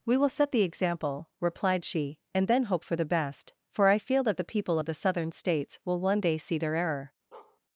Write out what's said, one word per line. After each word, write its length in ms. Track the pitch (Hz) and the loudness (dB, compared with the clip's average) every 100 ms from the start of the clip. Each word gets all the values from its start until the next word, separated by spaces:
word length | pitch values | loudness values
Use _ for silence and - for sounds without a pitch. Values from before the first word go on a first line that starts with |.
"We 120 | - 262 | 2 2
will 120 | 277 | 2
set 220 | - 294 | 2 2
the 120 | 233 | 2
example," 640 | 185 - 180 170 151 139 170 _ | 0 0 -2 0 -4 -4 -10 _
replied 420 | 175 - 190 185 | -4 0 0 0
she, 380 | - 160 147 151 _ | -2 -2 -4 -8 _
"and 140 | 190 190 | -2 2
then 180 | 247 | 2
hope 200 | 220 180 | 2 -2
for 100 | - | -2
the 100 | 170 | -4
best; 480 | 156 170 143 - - _ _ | 0 0 -2 -8 -12 _ _
for 160 | - 196 | 2 4
I 100 | 208 | 4
feel 260 | - 262 | 2 0
that 120 | 247 190 | 2 -2
the 160 | 180 | -2
people 260 | 214 196 160 | -2 0 -2
of 100 | 151 | -2
the 80 | |
Southern 360 | 156 190 175 160 | -2 -2 0 -4
States 480 | - 190 160 143 - | -4 -2 -2 -2 -8
will 160 | - 180 | -4 -2
one 180 | 185 208 | 0 2
day 180 | 185 156 | 0 -2
see 220 | - 160 | -2 -2
their 160 | 151 | -2
error. 380 | 160 175 143 139 _ _ - - _ _ | -2 -2 -4 -8 _ _ -20 -20 _ _